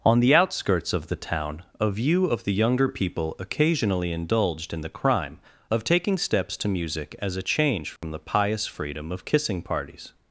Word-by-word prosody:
On 115 +1 +6
the 125 +4 +6
outskirts 100 - +3
of - - -2
the - - -2
town 75 -1 -5 0.2
a 105 -1 +3
view 155 - +2
of 120 - -2
the 100 - +1
younger 125 +6 +3
people 85 -8 -3
occasionally 95 - +1
indulged 85 -1 -1
in 80 - -4
the 80 - -6
crime 105 - -1 0.3
of 110 0 0
taking 175 - +3
steps 100 - 0
to 105 - -2
music 80 -5 -4
as 100 -3 -3
a 95 - -4
change 105 - +1
from 80 -1 -10
the 80 - -6
pious 105 +3 0
freedom 75 +2 -7
of 90 +1 -7
kissing 110 - +1
parties. - - -6
100 Hz, 185 wpm, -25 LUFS, 85-125 Hz, 0.3 s, On